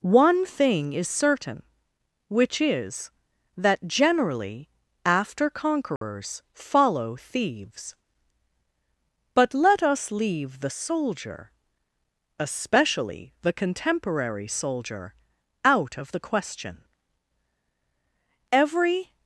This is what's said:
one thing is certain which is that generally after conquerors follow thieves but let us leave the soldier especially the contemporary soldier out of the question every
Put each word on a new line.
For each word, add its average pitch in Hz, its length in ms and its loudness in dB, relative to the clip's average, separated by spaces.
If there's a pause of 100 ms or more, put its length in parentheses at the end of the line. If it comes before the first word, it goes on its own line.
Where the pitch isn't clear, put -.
one 320 460 6
thing 160 460 0
is 165 140 -4
certain 285 540 -2 (640)
which 240 320 2
is 143 520 -2 (440)
that 190 320 0
generally 156 840 0 (360)
after 208 460 0
conquerors 139 920 -4 (120)
follow 156 640 2
thieves 123 800 -8 (1400)
but 247 180 4
let 302 300 4
us 285 280 0
leave 160 500 -4
the 139 100 -2
soldier 277 800 -6 (880)
especially - 920 0 (100)
the 175 100 2
contemporary 160 960 -4
soldier 120 680 -6 (500)
out 214 360 2
of 139 120 -12
the - 80 -6
question - 600 -6 (1700)
every 349 600 2 (140)